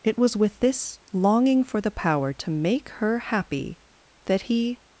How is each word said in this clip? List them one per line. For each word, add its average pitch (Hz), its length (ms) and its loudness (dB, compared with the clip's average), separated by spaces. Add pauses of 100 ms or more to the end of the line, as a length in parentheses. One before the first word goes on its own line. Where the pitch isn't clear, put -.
It 220 140 0
was 240 180 2
with 208 240 0
this - 400 -2 (140)
longing 233 500 4
for 220 160 -4
the 208 120 -2
power 143 420 -2
to - 160 -8
make 165 400 -2
her 220 300 -2
happy - 600 -6 (460)
that 190 180 0
he 233 360 -2 (200)